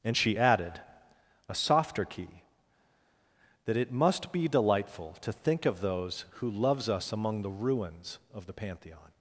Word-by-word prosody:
And 115 +1 0
she 110 -2 +4
added, 90 -9 +4 0.7
a - - -8
softer - - +3
key, - - -13 1.2
that 115 +1 0
it 125 +1 0
must 170 +8 +2
be 175 -3 +1
delightful 100 - +1
to - - -5
think 155 +1 -1
of 90 - +1
those 90 -2 -3
who 120 - -4
loves 125 +3 +1
us - - -1
among 110 -1 -2
the 100 - -5
ruins 95 -5 -4
of 100 -4 -13
the 95 - -12
Pantheon. 80 -6 -12
105 Hz, 155 wpm, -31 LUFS, 90-125 Hz, 1.2 s, she